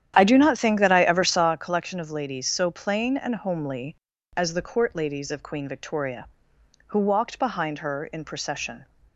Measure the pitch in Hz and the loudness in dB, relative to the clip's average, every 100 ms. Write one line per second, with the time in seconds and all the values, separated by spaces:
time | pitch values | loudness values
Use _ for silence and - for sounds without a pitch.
0 | _ 190 196 262 302 240 226 214 196 185 | _ 6 8 8 6 4 2 4 6 6
1 | 175 175 180 185 165 160 - 175 - 185 | 6 4 2 2 2 0 -4 -4 -4 -10
2 | 156 151 139 131 127 - 180 - - 208 | -8 -6 -6 -6 -6 -2 -2 -2 -4 -2
3 | 240 269 - 220 196 170 143 131 135 - | -2 -2 -4 -6 -4 -4 -4 -6 -8 -14
4 | _ _ _ - 175 170 - 233 240 175 | _ _ _ -4 -2 -4 -4 -2 -2 -2
5 | 151 143 143 147 - 151 139 131 - 156 | -4 -6 -8 -10 -8 -8 -8 -10 -8 -4
6 | 135 120 - _ _ _ _ _ _ 208 | -4 -8 -16 _ _ _ _ _ _ 0
7 | 202 202 233 - 262 190 156 147 156 143 | 2 0 -2 -4 -4 -2 -4 -4 -6 -6
8 | 160 160 147 151 - 143 123 120 - _ | -8 -10 -10 -8 -6 -6 -8 -10 -20 _
9 | _ | _